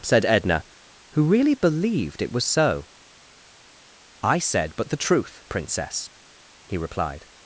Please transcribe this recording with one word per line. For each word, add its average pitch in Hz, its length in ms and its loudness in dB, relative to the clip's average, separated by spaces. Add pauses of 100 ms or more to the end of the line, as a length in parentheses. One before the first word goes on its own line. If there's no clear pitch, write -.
said 117 220 4
Edna, 92 400 2 (460)
who 156 120 2
really 247 320 4
believed 160 640 0
it 78 100 -4
was 123 140 -2
so. 101 420 0 (1400)
"I 127 160 2
said 82 360 -2
but - 140 -4
the 147 80 -4
truth, - 500 -2
Princess," - 640 -6 (560)
he 95 120 -6
replied. 80 500 -6 (180)